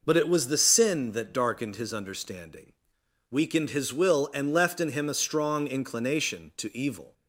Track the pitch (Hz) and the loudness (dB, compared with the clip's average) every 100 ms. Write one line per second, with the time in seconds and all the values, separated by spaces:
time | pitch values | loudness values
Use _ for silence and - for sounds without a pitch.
0 | - 165 151 175 127 147 - - 226 170 | 4 2 4 2 2 2 4 6 6 2
1 | 120 107 104 127 120 107 110 101 110 110 | -2 -4 -4 0 0 0 -6 -6 -6 -6
2 | 98 92 - 95 82 78 - _ _ _ | -8 -10 -10 -12 -14 -18 -20 _ _ _
3 | _ _ _ 131 156 160 143 143 120 127 | _ _ _ -2 0 0 0 -2 -2 2
4 | 185 147 143 143 143 160 175 175 160 135 | 4 4 2 -2 2 4 2 0 -2 -2
5 | 147 - - 156 151 151 147 135 127 117 | -2 -2 0 0 0 0 -2 -4 -4 -2
6 | 123 156 - 90 80 - 113 117 139 107 | 0 0 -2 -6 -12 -10 -8 -4 -4 -4
7 | 62 _ | -14 _